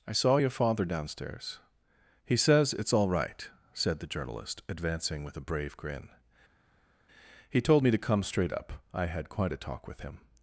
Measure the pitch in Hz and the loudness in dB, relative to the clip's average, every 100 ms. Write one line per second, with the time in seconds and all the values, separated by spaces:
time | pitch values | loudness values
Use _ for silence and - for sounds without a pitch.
0 | - 107 127 139 135 - 117 110 87 82 | -2 2 4 4 2 2 2 4 0 -2
1 | 76 - - - - - _ _ _ _ | -4 -8 -10 -10 -14 -16 _ _ _ _
2 | _ _ _ 123 - 151 139 - 110 110 | _ _ _ 2 6 6 4 -2 0 2
3 | 98 87 65 - - _ _ - - 78 | 4 2 -2 -8 -18 _ _ -4 -2 -2
4 | 78 - 65 57 - - - 87 85 82 | -6 -8 -6 -8 -10 -12 -8 -4 -2 -2
5 | - 76 73 76 67 80 71 - 78 69 | -4 -6 -8 -10 -4 -4 -4 -8 -10 -10
6 | - _ _ _ _ _ _ _ _ _ | -12 _ _ _ _ _ _ _ _ _
7 | _ - - - _ 127 123 151 127 110 | _ -20 -20 -20 _ 0 6 6 6 2
8 | - 104 95 - 87 - - - _ 90 | 2 0 2 0 0 -2 -8 -16 _ -4
9 | 87 85 73 - 92 71 - 65 - - | -4 -4 -6 -2 -2 -2 -8 -10 -10 -12
10 | 76 80 _ _ | -14 -14 _ _